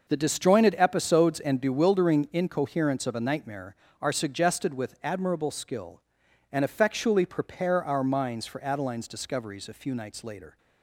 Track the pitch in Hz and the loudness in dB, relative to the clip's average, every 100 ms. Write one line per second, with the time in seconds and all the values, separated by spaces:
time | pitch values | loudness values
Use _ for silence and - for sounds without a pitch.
0 | _ 147 151 - 185 208 220 - 180 180 | _ 0 0 2 6 8 6 6 2 2
1 | - 165 170 156 147 131 135 131 175 196 | 2 4 4 2 -2 0 0 2 4 4
2 | 175 151 147 170 180 - 139 170 151 131 | 4 2 2 -2 -2 -2 -2 0 0 0
3 | 131 117 120 151 120 104 92 _ _ _ | -4 -4 -2 -4 -6 -14 -14 _ _ _
4 | 147 135 160 131 170 - 180 131 123 _ | -4 -2 -4 0 0 0 -4 -4 -8 _
5 | 143 185 185 170 151 - - 123 87 87 | -6 -4 -2 -2 -4 -6 -8 -10 -10 -18
6 | _ _ _ _ _ 139 139 - 214 - | _ _ _ _ _ -2 -2 2 0 2
7 | 240 202 180 - - - 180 180 151 139 | 0 2 0 -4 -8 -4 0 0 0 -2
8 | 131 135 131 113 - - 139 143 131 117 | 0 0 -2 -6 -10 -10 -6 -4 -4 -6
9 | 110 110 - 131 113 98 104 107 143 123 | -10 -12 -6 -6 -6 -12 -14 -10 -8 -6
10 | 104 - 117 101 80 _ _ _ | -8 -12 -12 -12 -16 _ _ _